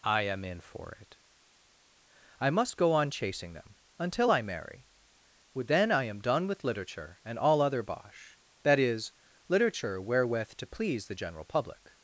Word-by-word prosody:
I 105 0 +3
am 95 -1 -3
in 90 -2 -9
for - - -15
it. - - -23 1.2
I 135 - +3
must 230 - +1
go 170 -3 +5
on 150 -2 +3
chasing 90 -8 -5
them, 105 +7 -19 0.2
until 225 +8 +2
I 210 - +5
marry, 90 -7 -10 0.7
then 155 - +3
I 135 - +4
am 105 -3 -8
done 140 - +1
with 200 -6 -5
literature 110 -7 -6
and 115 +1 -8
all 150 +3 +5
other 140 -4 +2
bosh 100 - -12 0.2
that 145 -1 +6
is, 115 -4 +1 0.4
literature 190 - +1
wherewith 120 +1 0
to - - -8
please 180 - -4
the 105 - -8
general 85 -4 -9
public. - - -4
120 Hz, 165 wpm, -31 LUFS, 100-155 Hz, 1.2 s, that